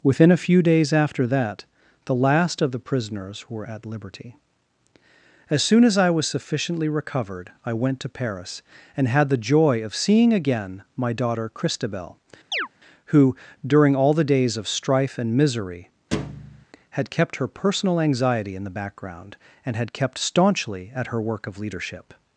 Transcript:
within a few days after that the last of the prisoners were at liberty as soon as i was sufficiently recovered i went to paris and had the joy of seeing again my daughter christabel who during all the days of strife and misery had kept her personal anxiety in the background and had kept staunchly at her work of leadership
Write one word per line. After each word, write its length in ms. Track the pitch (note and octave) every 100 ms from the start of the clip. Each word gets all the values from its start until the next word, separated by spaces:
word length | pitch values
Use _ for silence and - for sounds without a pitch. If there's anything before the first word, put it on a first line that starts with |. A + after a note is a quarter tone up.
within 280 | C#3 B2+ E3
a 60 | F3
few 260 | - F3+
days 280 | E3+ D#3+ D3+
after 360 | D#3 D3+ - B2
that 380 | C3+ A2+ G2 - _ _ _
the 100 | -
last 480 | B2+ C3+ D3+ F3 -
of 80 | D3
the 80 | A#2+
prisoners 680 | - C3 G#2+ G#2+ F#2+ G#2 -
were 180 | A2+ G#2
at 180 | G#2+
liberty 480 | G#2+ A2+ G2+ - B2 - _ _ _ _ _ _ _ _ _ _ _
as 100 | D3
soon 220 | - A3
as 120 | A#3+
i 140 | G3 F3+
was 180 | E3 C3+
sufficiently 640 | C#3 - D3+ - E3+ D#3
recovered 640 | D3+ - C3+ G2+ F2+ F2 _ B2
i 60 |
went 260 | A2+ C3 C3
to 100 | C3
paris 540 | - B2 F#2+ F2+ - _ - - -
and 100 | B2+
had 220 | C#3 C#3+
the 80 | C3
joy 460 | G#2+ D3+ D#3 A#2
of 120 | A2
seeing 380 | - - A3 A#3
again 480 | G#3+ C#3 A#2 G2 F#2+ - -
my 160 | B2
daughter 360 | A#2 A#2+ A2+ A2+
christabel 680 | - E3 - A#2 G2 F2 - _ - _ - C6+ _ _ _ -
who 280 | D3+ C3+ - - - B2+
during 280 | D3 D3
all 200 | C3+ C3+
the 100 | D#3
days 320 | C#3+ C3+ B2+ A2
of 100 | G2
strife 520 | - - C3+ C3+ -
and 180 | A#2 A#2+
misery 540 | D3+ A#2+ F#2 F2 E2+ _ _ - - - - - _ - _
had 200 | - A#2+
kept 260 | - E3 -
her 120 | B2
personal 500 | - G3 F#3 F#3+ E3+
anxiety 560 | D#3 B2 B2+ A#2 G2+
in 80 | F#2+
the 80 | G2+
background 640 | F#2 G2+ - G2 E2+ G2 - _ _
and 100 | -
had 160 | A2 A#2
kept 280 | - C3 -
staunchly 720 | - - F#3+ F#3 - F#2 F#2
at 140 | B2+ A#2+
her 120 | A#2
work 260 | A2 G#2+ -
of 120 | F#2+
leadership 540 | G#2 F#2 - E2+ - - _